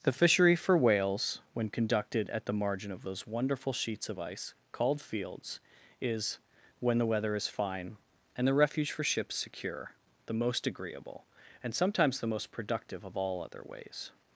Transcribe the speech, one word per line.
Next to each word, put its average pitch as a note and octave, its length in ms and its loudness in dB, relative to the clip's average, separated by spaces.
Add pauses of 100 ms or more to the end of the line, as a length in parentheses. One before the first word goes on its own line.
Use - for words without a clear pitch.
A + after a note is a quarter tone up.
The C#3 80 6
fishery E3+ 440 6
for F3+ 200 4
whales, G#2 640 4 (120)
when A2 160 0
conducted A2 640 0
at - 160 -4
the G#2+ 60 -2
margin G2+ 380 -2
of F#2 120 -10
those F#2+ 240 -8
wonderful B2+ 440 -2
sheets - 380 -4
of G2+ 80 -6
ice, F2+ 380 -8 (160)
called C#3 280 0
fields, - 600 -8 (420)
is, A2+ 380 -2 (400)
when A#2+ 180 2
the A#2+ 80 4
weather G#2+ 300 2
is G#2 100 -2
fine, F#2+ 520 -4 (380)
and B2+ 120 2
the C3+ 60 4
refuge D3 360 2
for - 140 -6
ships - 320 -2
secure, - 560 -8 (340)
the A#2 80 -4
most A#2 320 0
agreeable, F2 600 -8 (380)
and A#2 120 -4
sometimes F3 440 2
the - 60 -4
most A2 260 -2
productive G#2+ 540 -4
of G2 100 -10
all F#2+ 280 -2
other G#1 200 -10
ways. - 460 -12 (260)